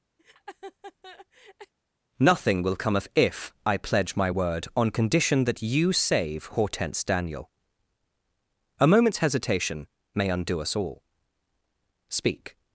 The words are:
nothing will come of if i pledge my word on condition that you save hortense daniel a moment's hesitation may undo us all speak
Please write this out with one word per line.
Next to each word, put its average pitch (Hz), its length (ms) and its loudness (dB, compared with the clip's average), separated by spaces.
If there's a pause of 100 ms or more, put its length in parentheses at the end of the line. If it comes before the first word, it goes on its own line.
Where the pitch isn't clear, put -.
(2250)
nothing 123 440 2
will 92 120 0
come 104 200 -2
of 98 200 -2
if - 380 2 (120)
i 104 120 0
pledge 95 380 -2
my 92 160 0
word 87 460 -2
on 113 160 2
condition 131 540 2
that 117 180 -2
you 151 300 0
save 82 540 -2
hortense - 560 -2
daniel 87 460 -4 (1300)
a 135 80 6
moment's 220 320 6
hesitation 104 680 -2 (260)
may 98 160 0
undo 90 320 0
us - 140 -6
all 92 280 -4 (1040)
speak - 460 -4 (200)